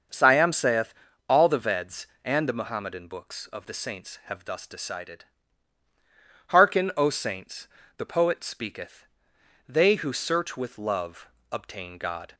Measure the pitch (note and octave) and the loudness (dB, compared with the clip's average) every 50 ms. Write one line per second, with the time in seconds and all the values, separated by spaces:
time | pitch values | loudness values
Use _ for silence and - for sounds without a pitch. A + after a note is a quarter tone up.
0 | _ _ - - C#3 C3 C3 D3 E3 F3 - - - B2+ A#2 A2+ A2+ - - _ | _ _ 0 4 6 6 8 8 4 4 2 2 2 2 2 2 0 -2 -8 _
1 | _ _ _ _ _ - C3 D3 E3 E3+ D#3 B2 G2+ A2 G2 F2+ F2+ - - - | _ _ _ _ _ 4 6 6 6 6 4 2 0 -2 -2 -2 -4 -8 -12 -14
2 | - _ _ _ _ A#2+ C3+ D3+ D#3 C3+ A#2 A#2 G#2 - A#2 G#2+ G2+ F#2+ F2+ F2+ | -14 _ _ _ _ -2 -2 0 0 -2 -4 -4 -6 -6 -8 -8 -8 -8 -10 -12
3 | F2 E2+ F#2 F2+ - _ - - - - - G#2+ F#2 - G#2 - - B2+ G#2 F#2 | -12 -12 -12 -14 -12 _ -14 -14 -12 -12 -14 -14 -12 -10 -8 -8 -6 -8 -8 -10
4 | - - - - _ - G2+ F#2 F#2 - F#2 - - - - F2+ - - F#2+ F2+ | -14 -16 -18 -18 _ -12 -12 -10 -8 -10 -10 -10 -10 -14 -12 -10 -8 -8 -8 -10
5 | F2+ F2 E2+ _ - _ _ _ _ _ _ _ _ _ _ _ _ _ _ _ | -10 -14 -18 _ -20 _ _ _ _ _ _ _ _ _ _ _ _ _ _ _
6 | _ _ _ _ _ _ _ _ _ - - F3+ G3+ F#3+ - F#3+ F#3 F#3+ - - | _ _ _ _ _ _ _ _ _ 4 6 6 6 8 4 0 0 0 0 0
7 | D3 D3 - - - A2+ F#2+ F#2 F#2+ - - - - _ _ - - _ _ - | 0 0 0 -2 -4 -4 -6 -8 -12 -14 -14 -14 -16 _ _ -20 -20 _ _ -12
8 | A#2+ - - E3+ F3 F3 E3+ _ - - - _ A#2 G#2 - - F2+ - - - | -12 -4 0 2 2 2 0 _ -6 -10 -8 _ -10 -8 -8 -12 -14 -14 -16 -20
9 | _ _ _ _ _ _ _ _ _ _ _ _ _ - B2+ D#3 F3+ G3 G#3+ - | _ _ _ _ _ _ _ _ _ _ _ _ _ -2 2 4 6 6 4 2
10 | - C#3+ B2 - - - E3 E3+ E3+ - - C3 B2+ A#2 - - G#2 G#2+ G2+ F#2 | 0 -2 -2 -2 0 0 0 0 -2 -4 -6 -6 -6 -8 -6 -6 -2 0 0 0
11 | F2 E2+ F2 - - - _ _ _ _ - A2+ - - - G2+ F2+ F2 F2+ F2 | -2 -6 -10 -18 -20 -20 _ _ _ _ -10 -8 -8 -10 -12 -12 -12 -12 -12 -8
12 | - F2+ E2+ E2+ E2+ - - | -6 -6 -6 -6 -10 -14 -20